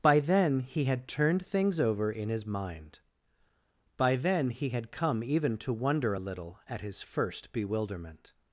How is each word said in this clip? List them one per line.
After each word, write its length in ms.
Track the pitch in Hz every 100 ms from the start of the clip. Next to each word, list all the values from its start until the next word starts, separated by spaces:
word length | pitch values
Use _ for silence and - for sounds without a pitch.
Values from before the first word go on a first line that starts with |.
By 180 | 151 147
then 420 | 143 196 175 135
he 240 | 127 151
had 220 | 135 127 131
turned 380 | - 151 180
things 340 | 180 196 196 165
over 320 | 117 104 107
in 180 | 110 107
his 160 | 113
mind, 540 | 107 101 95 80 78 - _ _ _ _ _ _ _ _ _ -
by 180 | 127
then 340 | 131 160 185 131
he 200 | 120 139
had 220 | 120 117
come 320 | - 165 113
even 360 | 117 156 147 110
to 120 | -
wonder 440 | 113 131 151 120
a 60 | 95
little 420 | 95 90 85 85 -
at 120 | 113
his 220 | 104 95
first 480 | - - 113 - -
bewilderment. 800 | 113 101 110 104 92 82 78 - _ _